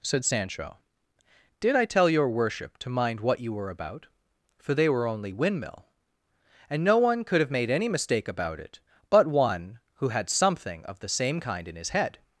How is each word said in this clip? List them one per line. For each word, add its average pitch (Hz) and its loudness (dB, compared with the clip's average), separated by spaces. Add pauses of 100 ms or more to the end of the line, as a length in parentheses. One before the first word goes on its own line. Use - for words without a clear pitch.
said 135 -2
Sancho, - -4 (800)
"did 247 2
I 247 4
tell 185 4
your 151 4
Worship 113 -2
to - -10
mind 120 -2
what 120 0
you 117 -6
were 101 -6
about, 90 -10 (500)
for - -4
they 156 4
were 120 2
only 104 -6
windmill? 143 -4 (840)
and 151 -2
no 208 6
one 233 2
could 170 2
have 139 0
made 123 0
any 185 0
mistake 127 -2
about 87 -6
it - -18 (300)
but 196 8
one 113 0 (160)
who 135 -4
had 110 -2
something 123 0
of 98 -12
the 98 -10
same 139 -2
kind 90 -8
in 82 -12
his 85 -10
head." - -2 (240)